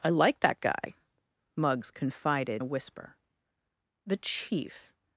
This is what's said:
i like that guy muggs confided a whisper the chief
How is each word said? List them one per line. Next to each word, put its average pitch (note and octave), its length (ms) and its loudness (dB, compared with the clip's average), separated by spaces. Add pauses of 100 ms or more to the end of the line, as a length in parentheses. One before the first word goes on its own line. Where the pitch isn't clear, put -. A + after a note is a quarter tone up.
i D#3+ 60 2
like E3+ 300 4
that - 220 2
guy - 340 -2 (600)
muggs C3+ 360 0
confided C3 720 -2
a A#2+ 60 -4
whisper - 540 -8 (920)
the G3 80 0
chief - 760 -6 (240)